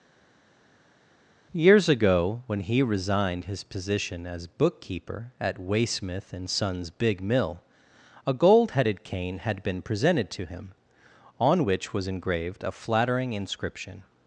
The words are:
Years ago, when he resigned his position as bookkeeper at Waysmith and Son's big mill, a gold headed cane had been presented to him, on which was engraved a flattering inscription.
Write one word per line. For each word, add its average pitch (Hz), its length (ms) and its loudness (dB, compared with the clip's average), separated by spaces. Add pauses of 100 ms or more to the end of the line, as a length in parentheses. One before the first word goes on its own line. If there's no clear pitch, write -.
(1500)
Years 180 360 8
ago, 104 560 4
when 104 140 -2
he 117 240 2
resigned 98 640 0
his 95 180 -8
position 95 640 -4
as 87 180 -10
bookkeeper 110 960 -4
at 95 180 -4
Waysmith 98 760 -2
and 92 160 -10
Son's 90 440 -4
big 104 320 -2
mill, 98 400 -2 (640)
a 135 60 -2
gold 208 380 4
headed 110 320 0
cane 92 360 -6
had 98 240 -6
been 92 180 -4
presented 117 480 0
to 92 160 -10
him, 87 280 -14 (680)
on 147 260 4
which 95 300 0
was 95 120 -4
engraved 90 600 -4
a 95 60 -4
flattering 123 600 -2
inscription. 98 760 -8 (180)